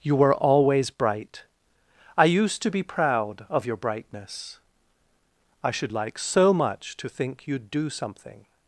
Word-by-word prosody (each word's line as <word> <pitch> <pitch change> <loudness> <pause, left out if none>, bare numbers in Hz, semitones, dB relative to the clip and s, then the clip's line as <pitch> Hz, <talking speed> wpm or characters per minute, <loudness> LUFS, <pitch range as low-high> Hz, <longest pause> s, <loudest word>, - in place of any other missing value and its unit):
"You 145 -2 +2
were 140 0 +6
always 140 -3 +4
bright; 105 -1 -4 0.7
I 160 - +8
used 190 +6 +2
to 225 - 0
be 195 -2 -2
proud 115 -11 -1
of - - -1
your 115 -2 -4
brightness. 105 -2 -8 1.1
I - - 0
should - - -5
like 110 0 -6
so 190 +1 +5
much 150 -6 -3
to - - -8
think 135 +2 -7
you'd 135 -8 -6
do 150 +1 -2
something." - - -11
140 Hz, 150 wpm, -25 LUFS, 110-160 Hz, 1.1 s, I